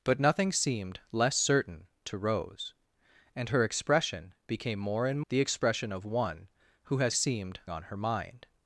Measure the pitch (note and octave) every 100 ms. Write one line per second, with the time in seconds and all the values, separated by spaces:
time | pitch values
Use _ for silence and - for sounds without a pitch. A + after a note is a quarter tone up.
0 | - B2+ C#3+ D#3+ F#3+ - D3 A#2 F#2+ F#2
1 | _ A2+ B2 - - C#3 - E2 F#2 _
2 | - G2+ G#2 G#2+ E2+ - - _ _ _
3 | _ - _ - A#2+ B2+ A2 - - D3+
4 | - F2 F#2 - - A2+ B2 G2+ G2+ G#2+
5 | B2+ C#3 D3+ C3 C3+ - B2 A2 A2 F#2+
6 | G#2 A2+ A2 E2 F#2+ _ _ _ - C3+
7 | B2+ - D3 A#2 F#2 - - E2 F2 G2+
8 | A2 A2 E2 B2 - _